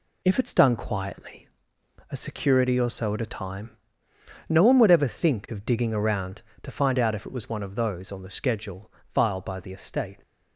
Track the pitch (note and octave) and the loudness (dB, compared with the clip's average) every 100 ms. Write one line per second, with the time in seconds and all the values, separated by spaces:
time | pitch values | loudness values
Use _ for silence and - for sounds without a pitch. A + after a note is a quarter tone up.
0 | _ _ F#3 - - - C3+ A#2 - G2+ | _ _ 0 2 2 4 4 4 -2 -4
1 | F#2+ - - - _ _ _ _ _ - | -4 -8 -16 -20 _ _ _ _ _ -20
2 | - C#3 - - C#3+ C3 B2+ B2 A#2+ - | -8 -6 -6 -2 2 4 4 2 0 -2
3 | A2 G#2+ A2 - F#2+ F#2+ A2 _ _ _ | -2 -2 -4 -6 -8 -8 -10 _ _ _
4 | _ _ - - - D#3+ G#3 C4 G#3+ E3+ | _ _ -20 -20 0 4 6 6 6 6
5 | C3+ - E3 A2+ - G#2+ - A#2 A#2 G#2+ | 2 0 0 0 -4 -8 -2 0 0 0
6 | G#2+ G2+ F#2 F#2+ _ - - - C#3 B2+ | 0 0 -4 -10 _ -16 -14 -2 0 2
7 | A#2 G#2 - B2+ - G#2+ G2 G2+ A2+ F2+ | 0 -2 -6 -8 -6 -6 -4 -2 -4 -4
8 | F#2 F#2+ F#2 - C3+ A2 - F2+ - _ | -8 -10 -6 -2 -2 -2 -6 -12 -16 _
9 | _ - A2+ F#2+ F#2+ F#2+ F#2 F#2+ - D3 | _ 0 0 0 -6 -8 -8 -10 -6 -6
10 | G2 G2 _ _ _ | -6 -12 _ _ _